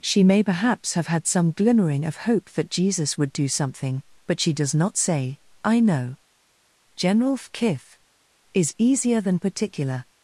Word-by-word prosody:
She 200 - +4
may 195 +2 +7
perhaps 210 +2 0
have 170 -3 -2
had 165 0 -1
some 175 -4 +3
glimmering 180 -7 +2
of 155 - -5
hope 220 -5 -1
that 155 - -4
Jesus 175 -4 0
would 145 -3 -2
do 145 -3 -1
something, 135 -1 -3 0.3
but 175 -2 -1
she 170 -2 +2
does 145 -2 -1
not 165 +7 +1
say, 140 -6 0 0.2
I 225 +3 +3
know." 135 - +1 0.8
General 225 +9 +2
fkith 225 - -5 0.6
Is 175 -7 +1
easier 240 0 +3
than 195 -4 0
particular. 165 - -4
175 Hz, 160 wpm, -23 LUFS, 150-210 Hz, 0.8 s, may